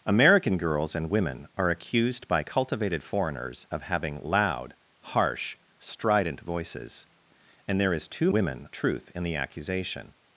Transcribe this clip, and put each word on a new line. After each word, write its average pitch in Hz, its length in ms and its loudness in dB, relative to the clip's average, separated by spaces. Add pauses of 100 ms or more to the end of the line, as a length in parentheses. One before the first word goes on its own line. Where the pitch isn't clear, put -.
American 123 520 6
girls 80 380 0
and 80 160 -2
women 73 360 0 (100)
are 92 120 2
accused 117 580 -2
by 82 140 2
cultivated 104 640 -2
foreigners 65 640 -4
of 80 140 -6
having 78 400 -4
loud, 80 520 0 (260)
harsh, - 560 0 (240)
strident 101 580 0
voices; 82 680 -6 (600)
and 98 140 2
there 95 120 4
is 78 140 -2
too 180 260 0
women 73 400 0
truth - 420 -4
in 90 80 -4
the 85 140 -2
accusation. 76 760 -6 (220)